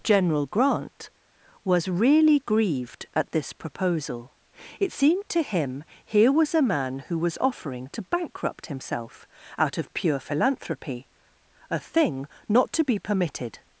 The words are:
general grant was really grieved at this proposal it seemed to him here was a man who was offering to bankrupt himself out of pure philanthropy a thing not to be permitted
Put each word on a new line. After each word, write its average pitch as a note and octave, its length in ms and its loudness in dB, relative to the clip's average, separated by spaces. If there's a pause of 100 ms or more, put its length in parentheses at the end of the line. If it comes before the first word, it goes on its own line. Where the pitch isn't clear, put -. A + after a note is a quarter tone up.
general F3 420 2
grant A3+ 640 -2 (540)
was F3+ 240 2
really C#4+ 520 4
grieved F#3+ 720 0
at - 180 -2
this - 220 -2
proposal D3+ 800 -4 (460)
it - 120 0
seemed E4+ 380 2
to E4+ 140 0
him C#3+ 400 -2 (200)
here G#3+ 280 4
was D4+ 220 2
a D#4+ 80 4
man C#3 460 0
who E3+ 100 -2
was E3 220 -2
offering B2+ 540 -2
to A3+ 80 -6
bankrupt - 680 -4
himself B2+ 600 -8 (300)
out D3 200 0
of E3 160 -8
pure D3 260 0
philanthropy D3 880 -4 (640)
a D#3+ 80 -2
thing D3 480 -2 (220)
not A#3+ 240 2
to D#4+ 100 -2
be A3 160 0
permitted F3+ 600 -4 (220)